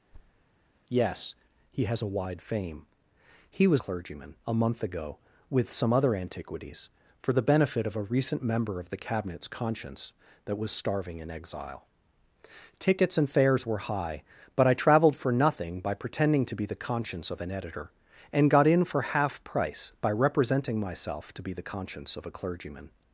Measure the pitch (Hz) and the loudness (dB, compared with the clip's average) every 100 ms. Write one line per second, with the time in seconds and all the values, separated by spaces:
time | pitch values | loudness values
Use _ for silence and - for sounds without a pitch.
0 | _ - _ _ _ _ _ _ _ 123 | _ -20 _ _ _ _ _ _ _ 2
1 | 107 - - - _ _ _ - 104 117 | 2 0 -8 -10 _ _ _ -4 -2 -2
2 | 104 98 92 85 - 110 90 76 - _ | -2 -4 -4 -8 -4 -4 -4 -10 -18 _
3 | _ _ _ - _ - 196 143 - 90 | _ _ _ -20 _ 2 4 4 0 -8
4 | 87 76 76 73 - 113 113 110 101 87 | -8 -14 -14 -10 -2 2 2 0 -6 -6
5 | 76 - _ _ _ 135 117 - 117 123 | -8 -10 _ _ _ 0 0 0 2 4
6 | 135 98 90 - - 82 - - - _ | 2 0 -4 -10 -10 -10 -10 -12 -14 _
7 | _ _ - 127 117 151 143 120 107 107 | _ _ 0 2 4 4 4 0 -2 -4
8 | 98 123 127 151 127 113 107 92 87 95 | -2 0 0 -2 0 0 -2 -6 -6 -10
9 | - 110 101 87 - - 113 110 73 69 | -4 -4 -4 -8 -10 -6 -4 -4 -8 -12
10 | - _ _ _ - 104 110 - - 98 | -14 _ _ _ -8 -4 4 4 4 -2
11 | 90 82 80 80 80 73 69 67 _ _ | -4 -10 -10 -10 -10 -12 -12 -14 _ _
12 | _ _ _ _ - - - _ - 190 | _ _ _ _ -20 -20 -20 _ 0 4
13 | 180 - 143 147 135 131 113 104 - 101 | 4 4 2 6 6 4 0 -4 -2 -4
14 | 85 76 _ - - - 131 127 - 151 | -4 -6 _ -20 -6 4 4 6 6 8
15 | 160 131 135 120 151 - 85 90 98 101 | 6 4 0 2 2 0 -8 -6 -6 -6
16 | - - 151 147 120 107 101 101 - 117 | -6 0 2 4 0 -2 -4 -6 -4 -4
17 | 113 87 80 87 87 95 87 - - _ | -4 -8 -6 -6 -6 -6 -8 -10 -12 _
18 | _ - - 147 143 143 147 175 170 143 | _ -20 -2 4 6 8 6 4 2 -2
19 | - 147 143 - - 127 80 - - _ | 0 0 0 -4 -6 -4 -2 -6 -12 _
20 | 110 107 135 147 117 131 135 110 98 87 | -2 2 2 2 2 0 0 -4 -4 -4
21 | - 76 - - 92 90 - 101 95 76 | -4 -6 -10 -10 -8 -8 -8 -8 -8 -10
22 | 69 - 85 - 95 85 78 73 73 _ | -10 -10 -10 -8 -6 -6 -10 -14 -18 _
23 | _ | _